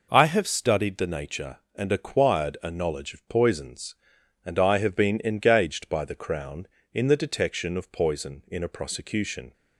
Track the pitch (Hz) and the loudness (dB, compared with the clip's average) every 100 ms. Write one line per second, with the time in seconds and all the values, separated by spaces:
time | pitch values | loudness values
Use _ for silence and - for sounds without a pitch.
0 | _ 120 156 165 - - 120 101 104 92 | _ 6 6 2 -2 -2 2 2 2 -2
1 | 92 78 73 - 69 - _ - 101 98 | -4 -2 -6 -8 -10 -12 _ -8 -2 -2
2 | - - 135 87 73 - 87 85 87 71 | 0 2 4 2 -2 -4 -10 -4 -4 -4
3 | 71 - _ 117 120 80 65 62 - - | -10 -16 _ 4 4 2 -8 -14 -16 -16
4 | _ _ _ _ 92 87 92 101 104 92 | _ _ _ _ -4 2 4 4 2 2
5 | 101 107 110 107 117 113 85 - - 80 | 2 2 -2 2 4 4 2 -4 -4 -4
6 | 76 - - 78 69 76 92 _ _ 113 | -4 -8 -6 -6 -6 -12 -14 _ _ -2
7 | 131 147 151 - 87 - 87 92 - - | 2 2 0 -2 -2 -2 -4 -4 -6 -2
8 | 82 73 - 71 _ 90 87 - 76 - | 0 0 -8 -14 _ -6 -6 -8 -8 -8
9 | - 110 101 - 64 _ _ | -6 -4 -4 -8 -14 _ _